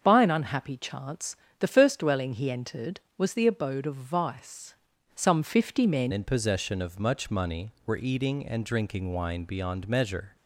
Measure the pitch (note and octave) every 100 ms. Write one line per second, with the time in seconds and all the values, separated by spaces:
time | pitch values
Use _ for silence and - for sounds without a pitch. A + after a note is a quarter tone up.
0 | G3+ A#3 G#3 D#3+ C#3 C3+ - C3 - C3+
1 | C3+ D#3+ - - _ _ F#3 B3+ C#4 -
2 | D#3 C#3 C3 A2 C#3 B2 A#2+ C#3 A#2 G3
3 | _ - F#3+ - A3+ - C#3+ C3+ D3 C3+
4 | B2+ F3 D#3 B2+ - - - _ _ _
5 | _ - G3 D#3+ D#3 A3+ - - A#3 C#3+
6 | B2 G#2 G2+ C3 G#2+ F#2+ - F#2+ F2+ F#2
7 | A2 C3+ - G2+ F2+ E2 G#2 _ - A2
8 | B2+ C3 C3+ C#3+ - A2+ G#2+ A#2 G#2+ G2
9 | F#2 F2+ F2 F2 F2 F#2+ F#2 F#2 F#2+ B2
10 | A2+ F#2 G2 _